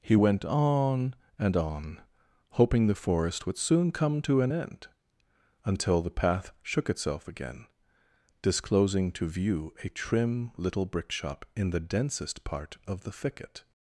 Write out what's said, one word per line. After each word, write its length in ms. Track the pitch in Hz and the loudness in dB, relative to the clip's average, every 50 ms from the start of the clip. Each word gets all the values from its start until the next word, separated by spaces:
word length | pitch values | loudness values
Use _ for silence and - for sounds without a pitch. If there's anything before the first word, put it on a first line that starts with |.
He 140 | - - 113 | 4 6 6
went 320 | 104 104 104 101 98 - | 6 8 6 4 2 0
on 680 | 82 113 147 147 147 143 139 135 135 135 127 127 131 - _ _ _ _ | -2 0 2 2 2 2 2 2 0 0 0 -2 -4 -4 _ _ _ _
and 200 | - 107 101 90 | 0 0 2 2
on, 440 | 87 80 78 78 76 76 82 80 - - _ _ _ _ _ _ _ _ _ | 2 0 0 -4 -6 -8 -10 -12 -14 -18 _ _ _ _ _ _ _ _ _
hoping 360 | - - 120 120 - 117 113 | 4 4 4 4 6 4 4
the 80 | 107 101 | 4 2
forest 500 | - - 107 87 82 82 85 - - - | 0 0 0 2 2 2 0 -2 -4 -6
would 120 | 92 - | -6 -6
soon 340 | - - - 165 170 175 170 | -4 2 2 4 4 4 0
come 300 | - - 160 147 147 147 - | 0 0 0 0 0 -2 0
to 180 | - 139 131 | 2 2 2
an 120 | 127 127 | 2 2
end, 360 | 147 170 - - - - - - _ _ _ _ _ _ _ _ _ _ _ _ _ _ _ | -2 -4 -6 -8 -12 -18 -20 -20 _ _ _ _ _ _ _ _ _ _ _ _ _ _ _
until 360 | 107 98 - - - 90 85 | -2 -2 0 2 2 2 2
the 100 | 82 87 | 2 0
path 400 | - - - 90 87 95 - - - _ | -2 0 2 2 2 0 -4 -10 -20 _
shook 260 | _ - - 156 - | _ -4 -4 -2 -2
itself 400 | - 104 - - 78 73 73 - | -2 -4 -2 -2 -4 -4 -4 -8
again, 380 | - - - 67 64 62 - - _ _ _ _ _ _ _ _ _ _ _ _ _ _ _ - | -14 -12 -10 -10 -10 -10 -14 -18 _ _ _ _ _ _ _ _ _ _ _ _ _ _ _ 0
disclosing 680 | 98 90 - - - 104 98 101 95 98 95 92 90 87 | 0 0 0 0 2 4 4 4 4 2 0 0 0 -2
to 140 | - 87 | -4 -4
view 460 | 82 80 92 92 107 98 78 78 80 - - - | -4 -2 -2 0 0 0 -2 -4 -8 -12 -10 -10
a 60 | 98 | -10
trim 640 | _ - - - 117 113 117 117 120 120 120 117 - | _ -8 -4 0 0 2 2 0 -2 -4 -6 -8 -8
little 300 | - 87 92 - 101 95 | -4 -4 -2 0 0 -2
brick 260 | 95 - 85 - - | -2 -2 -6 -4 -4
shop 340 | - - - 73 71 _ - _ _ | -8 -6 -6 -8 -8 _ -14 _ _
in 160 | 107 101 92 | -2 -2 0
the 80 | 85 85 | 0 -2
densest 640 | 82 85 - 104 131 143 - - - - - - _ | -2 0 -2 0 0 -2 -4 -6 -8 -8 -10 -10 _
part 340 | - - 71 76 - - - _ | -8 -6 -6 -8 -10 -16 -16 _
of 160 | - 98 92 | -8 -8 -8
the 100 | - - | -8 -12
thicket. 520 | - - - 139 - - - - _ - _ _ _ _ | -10 -6 -8 -8 -8 -8 -18 -18 _ -20 _ _ _ _